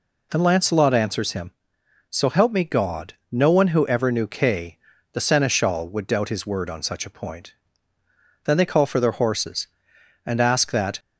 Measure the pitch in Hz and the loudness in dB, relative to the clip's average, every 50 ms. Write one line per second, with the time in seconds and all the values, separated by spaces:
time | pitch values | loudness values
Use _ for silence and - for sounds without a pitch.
0 | _ _ _ _ _ _ - 160 175 175 180 190 - - 170 160 147 135 127 117 | _ _ _ _ _ _ -2 2 2 4 4 4 2 2 4 4 4 4 4 2
1 | 110 104 - - 110 - - 98 87 90 _ _ _ _ _ _ _ _ _ _ | 2 0 -2 -4 -4 -4 -4 -6 -8 -8 _ _ _ _ _ _ _ _ _ _
2 | _ _ - - - 131 - 170 214 240 226 190 175 - - 123 101 90 82 80 | _ _ -4 0 0 2 4 4 2 4 2 -2 -2 0 0 -2 0 -2 -4 -8
3 | 85 90 - _ _ _ - 120 135 156 175 185 196 185 160 165 143 - 127 117 | -10 -14 -20 _ _ _ 0 2 4 4 6 4 4 4 2 0 2 2 0 0
4 | 131 127 120 117 110 104 - - 143 127 104 87 85 85 - _ _ _ _ _ | 0 0 0 -2 -4 -4 -2 0 0 0 0 -2 -6 -10 -14 _ _ _ _ _
5 | _ _ _ 117 - - 156 147 139 123 - - 120 101 87 82 82 87 98 107 | _ _ _ -4 0 2 2 2 2 2 0 0 0 0 0 -2 -6 -6 -8 -8
6 | 98 - 117 104 104 - 113 95 - 104 101 95 90 85 82 82 - - 95 - | -4 -2 -2 -2 -2 -2 -4 -6 -4 -4 -4 -4 -4 -6 -8 -8 -6 -8 -6 -8
7 | - 98 _ - - 98 82 85 85 - _ _ _ _ _ _ _ _ _ _ | -10 -14 _ -12 -12 -10 -10 -12 -16 -20 _ _ _ _ _ _ _ _ _ _
8 | _ _ _ _ _ _ _ _ _ - 151 170 180 - - 156 143 - - 135 | _ _ _ _ _ _ _ _ _ 0 2 2 0 2 2 2 2 2 0 0
9 | 120 117 107 - 123 110 104 - - - - - - _ _ _ _ _ _ _ | 0 0 0 0 -2 -2 0 -4 -6 -6 -6 -10 -10 _ _ _ _ _ _ _
10 | _ _ _ _ _ - 120 117 120 120 127 127 - - - 110 98 95 - - | _ _ _ _ _ -6 0 0 2 2 2 2 0 0 0 -2 -2 -2 -6 -10
11 | _ _ _ | _ _ _